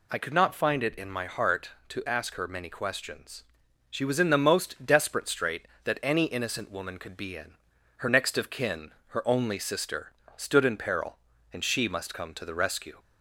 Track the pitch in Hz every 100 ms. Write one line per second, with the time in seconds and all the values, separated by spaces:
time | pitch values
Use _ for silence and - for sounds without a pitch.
0 | _ 120 - 160 185 - 156 143 113 101
1 | 98 95 90 - 107 87 - - _ -
2 | - 120 - - 87 92 87 - 98 -
3 | - 73 - - _ _ _ _ _ -
4 | 135 139 180 143 143 180 - - 127 147
5 | - 110 - - 85 82 - _ - 110
6 | 131 160 160 123 117 - 104 98 92 92
7 | 110 92 98 85 76 - _ _ _ _
8 | 123 127 - 131 110 - 117 82 78 -
9 | _ 117 117 127 120 98 - 98 - 76
10 | - _ - - - 143 131 107 - 87
11 | - - _ _ _ 92 - - 110 87
12 | - - 82 78 85 82 92 - 78 -
13 | _ _